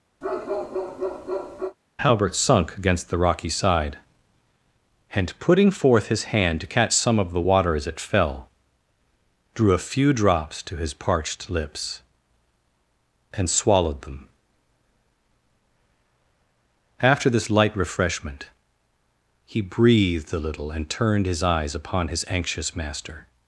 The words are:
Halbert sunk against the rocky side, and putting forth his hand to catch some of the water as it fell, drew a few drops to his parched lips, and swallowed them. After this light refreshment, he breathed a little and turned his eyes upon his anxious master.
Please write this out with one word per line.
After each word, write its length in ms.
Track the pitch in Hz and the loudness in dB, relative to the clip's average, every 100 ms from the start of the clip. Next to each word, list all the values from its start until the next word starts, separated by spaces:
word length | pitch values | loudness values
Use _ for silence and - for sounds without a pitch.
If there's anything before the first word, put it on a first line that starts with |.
| _ _ 381 185 - 202 - 185 175 - 185 - 180 185 - - 185 - _ - | _ _ -8 -8 -6 -8 -6 -8 -8 -6 -8 -8 -8 -8 -8 -10 -10 -10 _ -4
Halbert 340 | 127 113 95 | 0 2 0
sunk 440 | - - 127 85 - | -2 2 2 2 -2
against 320 | 92 90 - | -2 -2 -2
the 80 | 85 | 0
rocky 320 | 87 85 85 | 0 0 -4
side, 480 | - 101 82 76 - _ _ _ _ _ _ _ _ _ _ _ | -2 0 0 -2 -10 _ _ _ _ _ _ _ _ _ _ _
and 240 | 104 90 - | -4 -4 -2
putting 320 | - 180 202 | 2 4 4
forth 360 | 185 139 117 - | 4 4 4 2
his 260 | 110 - | -4 0
hand 260 | 110 87 80 | 0 0 -2
to 80 | - | -2
catch 260 | 123 107 | 0 2
some 280 | - 123 110 | 2 2 0
of 140 | 92 | 0
the 80 | 87 | 0
water 340 | 85 95 87 | 4 4 4
as 140 | 76 82 | 0 -4
it 100 | - | -10
fell, 500 | - 104 78 69 - _ _ _ _ _ _ _ _ _ _ | 0 2 2 -2 -14 _ _ _ _ _ _ _ _ _ _
drew 200 | - 107 | 2 4
a 120 | 90 | 4
few 280 | - 131 139 | 0 0 2
drops 500 | 127 101 82 76 - | 4 4 2 -2 -14
to 140 | - 80 | -12 -6
his 180 | 80 | -6
parched 560 | - - 85 78 - - | -4 -2 -2 -2 -10 -6
lips, 520 | 85 76 - - - _ _ _ _ _ _ _ _ _ _ _ _ _ | -4 -4 -10 -12 -12 _ _ _ _ _ _ _ _ _ _ _ _ _
and 180 | - 90 | -4 -2
swallowed 520 | - - 95 82 71 | 0 4 4 2 -4
them. 260 | - 69 - _ _ _ _ _ _ _ _ _ _ _ _ _ _ _ _ _ _ _ _ _ _ _ _ _ _ _ | -12 -16 -18 _ _ _ _ _ _ _ _ _ _ _ _ _ _ _ _ _ _ _ _ _ _ _ _ _ _ _
After 260 | 127 143 135 | 4 4 2
this 220 | 117 - | 2 2
light 240 | 104 107 | 4 4
refreshment, 720 | 101 87 - 90 - 73 71 - _ _ _ _ _ _ _ _ _ | 2 -4 0 -2 -2 -10 -14 -18 _ _ _ _ _ _ _ _ _
he 160 | _ 117 | _ -6
breathed 720 | 92 - 120 117 92 85 73 | -4 4 6 8 4 0 -4
a 60 | 85 | -4
little 320 | 78 76 73 | -4 -6 -8
and 180 | 80 80 | -6 -6
turned 380 | - 113 104 92 | -2 0 2 0
his 160 | 82 | 0
eyes 320 | 90 80 76 | 0 0 -2
upon 320 | - - 92 85 | -8 -4 -4 -2
his 180 | 85 - | -6 -4
anxious 480 | 90 87 - 78 - | -4 -4 -6 -8 -8
master. 520 | 76 71 - 80 - _ | -8 -10 -14 -18 -20 _